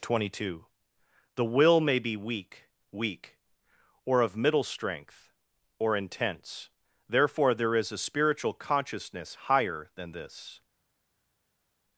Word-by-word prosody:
Twenty 105 -4 -2
two, 90 -6 -6 0.7
The 120 - 0
will 150 +8 +7
may 145 -5 +3
be 115 -3 -4
weak 105 -2 -8 0.3
weak, 105 -3 -6 0.6
or 130 -1 +3
of 110 -5 0
middle 145 +5 +3
strength, 80 - -8 0.5
or 110 -1 +1
intense. 100 -3 -5 0.4
Therefore 145 -2 +4
there 115 0 0
is 110 -2 +1
a - - -7
spiritual 150 +1 0
consciousness 140 -2 -4
higher - - 0
than 90 -2 -11
this. 85 - -14
115 Hz, 115 wpm, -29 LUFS, 100-140 Hz, 0.7 s, will